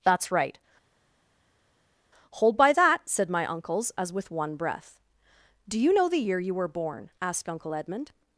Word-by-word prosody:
"That's 180 Hz, -1 st, +3 dB
right. -, -, 0 dB, 1.8 s
Hold 220 Hz, 0 st, +4 dB
by 275 Hz, +1 st, +8 dB
that!" 330 Hz, -1 st, +5 dB
said 200 Hz, -, +1 dB
my 170 Hz, -2 st, 0 dB
uncles, 165 Hz, +7 st, -3 dB
as 180 Hz, -1 st, -4 dB
with 195 Hz, -2 st, -6 dB
one 155 Hz, -2 st, -4 dB
breath. 160 Hz, +1 st, -7 dB, 0.7 s
"Do 220 Hz, +3 st, -3 dB
you 325 Hz, +8 st, +5 dB
know 370 Hz, -3 st, +5 dB
the 340 Hz, -5 st, 0 dB
year 190 Hz, -6 st, -1 dB
you 185 Hz, +1 st, -3 dB
were 185 Hz, -1 st, -2 dB
born?" 160 Hz, -1 st, -7 dB
asked 180 Hz, -1 st, -3 dB
uncle 160 Hz, -1 st, -8 dB
Edmund. 180 Hz, -, -8 dB
185 Hz, 165 wpm, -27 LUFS, 170-245 Hz, 1.8 s, by